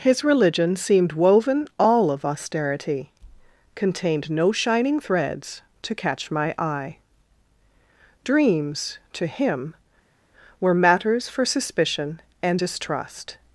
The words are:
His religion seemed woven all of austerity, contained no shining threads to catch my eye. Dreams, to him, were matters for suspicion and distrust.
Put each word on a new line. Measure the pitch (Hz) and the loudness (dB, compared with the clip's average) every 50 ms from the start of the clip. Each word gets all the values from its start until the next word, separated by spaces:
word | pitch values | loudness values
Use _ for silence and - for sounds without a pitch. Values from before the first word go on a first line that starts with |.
His | - 262 254 - - | 4 2 2 2 2
religion | 294 294 262 208 170 160 - 170 170 190 | 2 4 4 4 4 4 2 0 0 0
seemed | 185 - - 208 190 180 170 156 | -4 2 4 4 4 4 2 0
woven | 156 170 185 196 220 220 269 262 294 302 - _ | 2 4 6 6 6 4 2 -2 -2 -2 -6 _
all | - 202 220 233 240 208 151 | 2 4 4 6 4 2 2
of | 139 143 - | 0 -2 -4
austerity, | 147 147 - - - - 160 151 143 139 143 - - 147 135 131 _ _ _ - - - - - _ _ _ _ _ _ | -4 -4 -6 -8 -6 -4 -4 -2 -2 -4 -4 -4 -6 -6 -6 -6 _ _ _ -20 -20 -20 -20 -20 _ _ _ _ _ _
contained | - 208 190 180 - - 170 156 147 143 151 | -2 -2 -2 -2 -2 -2 -2 -2 -2 -2 -4
no | 156 156 165 190 | -2 2 2 2
shining | 220 - - 240 226 233 247 277 294 | 2 0 -2 0 0 0 2 0 -2
threads | 302 - - 185 175 147 - - 143 - - - - _ _ _ _ | -2 -2 0 0 0 0 -2 -6 -8 -12 -16 -18 -18 _ _ _ _
to | - - 220 | -10 -10 -10
catch | - - 160 135 - - - | -4 -4 -4 -4 -4 -6 -6
my | 160 151 151 160 - | -4 -2 -2 -2 -4
eye. | - 170 156 147 143 135 139 - _ _ _ _ _ _ _ _ _ _ _ _ _ _ _ _ _ _ _ _ _ _ _ _ _ _ | -4 -4 -4 -4 -6 -8 -10 -14 _ _ _ _ _ _ _ _ _ _ _ _ _ _ _ _ _ _ _ _ _ _ _ _ _ _
Dreams, | - 269 302 302 247 175 156 147 147 147 - - - - - _ _ | 0 2 4 4 4 2 2 0 -4 -6 -8 -10 -10 -12 -16 _ _
to | - - 175 | -8 -6 -6
him, | 160 - - 285 247 156 127 127 160 - _ _ _ _ _ _ _ _ _ _ _ _ _ - - _ _ | -6 -4 -2 -2 -2 -2 -4 -6 -10 -12 _ _ _ _ _ _ _ _ _ _ _ _ _ -20 -20 _ _
were | 190 185 175 | 0 2 4
matters | 180 180 175 180 185 - 220 226 247 - - | 4 6 4 4 4 2 -2 -2 -2 -4 -6
for | - - 254 | -4 -2 -2
suspicion | - - 277 - - - - 160 - - - 147 147 165 - _ _ _ _ | -2 -2 -4 -6 -4 -2 0 0 0 -2 -6 -6 -8 -8 -12 _ _ _ _
and | - 180 175 | -2 -2 0
distrust. | 180 180 170 - - - - 156 127 - - - - - - - _ _ _ | 0 -2 -4 -6 -10 -6 -6 -6 -6 -6 -10 -14 -18 -18 -18 -18 _ _ _